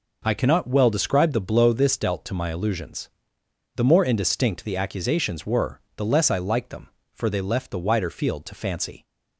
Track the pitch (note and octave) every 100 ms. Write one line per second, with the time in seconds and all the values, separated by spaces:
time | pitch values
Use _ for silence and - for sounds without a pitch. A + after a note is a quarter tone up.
0 | _ _ A2 A2 B2+ E3+ B2 C3+ B2 G2+
1 | - C#3 E3 B2 F#2 A2 A#2+ A#2 C3+ -
2 | G2+ F2 - F#2 E2+ E2 G#2 F2 D2+ -
3 | - _ _ _ _ _ _ - B2 F3
4 | C#3+ A2 F#2 - A#2+ E2+ - F#2 F#2+ F#2+
5 | F#2 D#3+ - E2 - A#2 D2+ - _ -
6 | G#2+ C#3 D#3+ F#2+ F#2 A#2+ - D#2+ C#2+ _
7 | _ _ A2+ G2 F#2+ B2 - F#2+ F2+ A2+
8 | F2+ - C3+ D2+ - - G2+ E2+ - -
9 | _ _ _